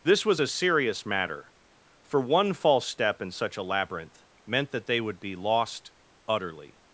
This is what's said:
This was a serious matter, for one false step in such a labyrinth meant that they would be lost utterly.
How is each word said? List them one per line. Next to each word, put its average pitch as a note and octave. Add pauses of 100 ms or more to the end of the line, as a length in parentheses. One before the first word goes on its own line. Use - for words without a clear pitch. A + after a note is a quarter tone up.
This G3
was F#3
a C3+
serious D3
matter, F2+ (500)
for C#3
one F3
false C#3
step G#2+
in F#2
such G#2+
a G2+
labyrinth F#2 (220)
meant C3
that A#2+
they A#2+
would G#2
be G2
lost G#2+ (340)
utterly. D#2+ (140)